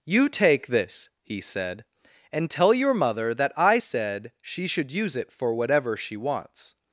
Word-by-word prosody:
"You 245 - +4
take 195 - +4
this," - - -2
he 105 -2 -9
said, 90 -1 -5 0.5
"and 155 +2 -3
tell 180 +5 +5
your 270 +3 +2
mother 115 - 0
that 140 +3 -1
I 200 +8 +5
said 105 - -1
she 180 +1 -6
should 145 -6 -2
use 195 -5 -2
it - - -6
for 120 -3 -3
whatever 120 -1 0
she 105 +1 -7
wants." 140 +6 -7
140 Hz, 175 wpm, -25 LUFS, 115-185 Hz, 0.5 s, tell